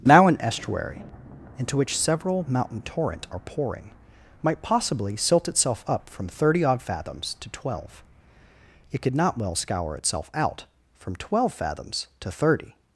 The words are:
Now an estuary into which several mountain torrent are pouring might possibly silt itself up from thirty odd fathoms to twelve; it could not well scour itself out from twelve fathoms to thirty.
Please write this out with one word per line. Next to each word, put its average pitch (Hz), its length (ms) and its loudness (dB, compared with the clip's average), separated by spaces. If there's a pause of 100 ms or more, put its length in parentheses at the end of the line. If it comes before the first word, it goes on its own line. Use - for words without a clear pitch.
Now 156 220 10
an 165 160 4
estuary - 640 -4 (560)
into 131 180 -2
which 139 200 0
several 180 500 0
mountain 127 340 -2
torrent 107 500 -4
are 92 80 -8
pouring - 520 -6 (500)
might 156 220 0
possibly 110 520 0
silt 170 320 2
itself 139 400 0
up - 220 -2
from - 180 -8
thirty 156 360 2
odd 131 180 2
fathoms - 580 -8
to - 100 -14
twelve; - 540 -10 (880)
it - 120 -6
could 131 100 0
not 160 240 2
well 101 160 -2
scour 82 420 -4
itself - 380 -4
out 147 320 -2 (320)
from - 180 -8
twelve 226 380 0
fathoms - 540 -6 (120)
to 104 120 -8
thirty. - 440 2 (200)